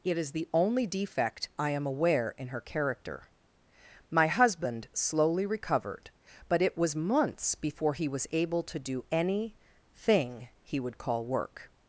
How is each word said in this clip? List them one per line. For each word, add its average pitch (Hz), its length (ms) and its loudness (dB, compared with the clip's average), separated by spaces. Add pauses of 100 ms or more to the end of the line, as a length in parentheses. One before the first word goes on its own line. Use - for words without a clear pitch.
It 180 140 0
is 151 140 -4
the 160 200 -4
only 220 360 2
defect 175 600 -2 (100)
I 147 120 0
am 143 140 -2
aware 139 520 2
in 131 100 -8
her 123 140 -6
character. 131 680 -4 (800)
My 160 180 4
husband 160 680 0
slowly 165 520 2
recovered, 170 640 -2 (380)
but 175 140 4
it 185 160 2
was 165 180 0
months 190 580 0
before 151 400 -2
he 151 140 -2
was 135 240 -4
able 165 320 0
to 160 160 -8
do 131 320 -4
any 196 460 0 (360)
thing 123 540 0 (140)
he - 180 -4
would 123 180 -6
call 117 280 -2
work. - 440 -4 (180)